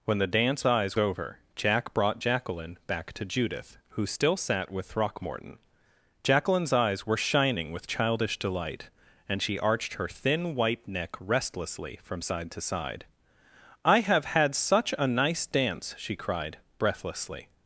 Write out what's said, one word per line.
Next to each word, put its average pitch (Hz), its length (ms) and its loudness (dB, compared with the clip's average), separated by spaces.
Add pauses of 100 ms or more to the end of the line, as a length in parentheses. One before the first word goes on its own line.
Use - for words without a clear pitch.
When 107 120 2
the 98 100 4
dance 120 380 2
eyes 113 340 2
over, 95 400 0 (160)
Jack 107 380 0
brought 104 280 2
Jacqueline 90 680 -2
back 82 260 -6
to - 120 -6
Judith, - 520 -2 (140)
who 104 160 -2
still 165 300 0
sat 95 340 -2
with 92 160 -6
Throckmorton. 92 720 -4 (640)
Jacqueline's 151 500 2
eyes 110 320 2
were 110 140 2
shining 120 520 2
with 82 160 -8
childish 113 520 0
delight, 87 500 -4 (400)
and 98 140 -2
she 101 160 -2
arched 110 360 0
her 87 140 -4
thin 160 460 -2
white 117 320 0
neck 90 340 -6
restlessly 92 800 -4
from 87 200 -6
side 85 300 -4
to - 100 -8
side. 76 420 -6 (800)
"I 202 160 6
have 185 240 2
had 151 300 4
such - 420 2
a 143 100 2
nice 131 380 2
dance!" 123 540 -2
she - 180 -6
cried, 82 400 -4 (220)
breathlessly. 90 720 -2 (160)